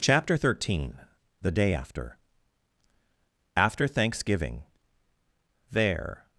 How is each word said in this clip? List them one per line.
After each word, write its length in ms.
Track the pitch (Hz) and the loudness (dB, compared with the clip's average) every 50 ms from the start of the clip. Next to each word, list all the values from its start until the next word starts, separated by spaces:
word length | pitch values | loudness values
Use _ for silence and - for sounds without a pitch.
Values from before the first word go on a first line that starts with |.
CHAPTER 340 | - - 135 151 156 - 175 | 4 4 2 2 2 0 0
thirteen 600 | 147 - 135 110 - - - 98 78 71 62 - - - _ _ _ _ _ _ _ | 2 2 0 0 0 -2 -2 -2 -2 -2 -6 -8 -14 -20 _ _ _ _ _ _ _
THE 100 | - 90 | -4 -2
DAY 240 | 82 104 101 101 | 0 2 2 2
AFTER 460 | 87 67 64 - - - 58 60 - _ _ _ _ _ _ _ _ _ _ _ _ _ _ _ _ _ _ _ _ _ _ _ _ _ _ _ _ | 0 -2 -4 -8 -10 -10 -10 -10 -14 _ _ _ _ _ _ _ _ _ _ _ _ _ _ _ _ _ _ _ _ _ _ _ _ _ _ _ _
AFTER 320 | 90 98 110 - - 151 | 2 2 2 2 0 -2
THANKSGIVING." 760 | 135 - - 110 113 - - - - 101 87 73 60 57 62 - _ _ _ _ _ _ _ _ _ _ _ _ _ _ _ _ _ _ _ _ _ | 0 2 0 0 0 -2 -4 0 0 0 0 0 -4 -6 -10 -14 _ _ _ _ _ _ _ _ _ _ _ _ _ _ _ _ _ _ _ _ _
THERE 540 | - 113 110 101 87 - - - - - _ _ _ | -2 0 0 2 0 -2 -6 -8 -12 -12 _ _ _